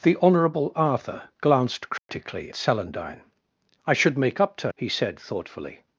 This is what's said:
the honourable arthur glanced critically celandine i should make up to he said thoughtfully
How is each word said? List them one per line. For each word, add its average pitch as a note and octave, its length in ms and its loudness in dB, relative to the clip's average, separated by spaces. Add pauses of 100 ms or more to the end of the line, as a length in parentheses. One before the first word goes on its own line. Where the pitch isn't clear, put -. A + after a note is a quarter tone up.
the F3 140 4
honourable E3 580 4
arthur - 540 -2 (120)
glanced C3 480 2
critically - 640 -10
celandine F2+ 680 -4 (640)
i D3+ 80 2
should C3+ 240 2
make C3 200 0
up G3 200 -2
to - 180 -4
he B2 120 -8
said - 320 -4
thoughtfully - 640 -12 (180)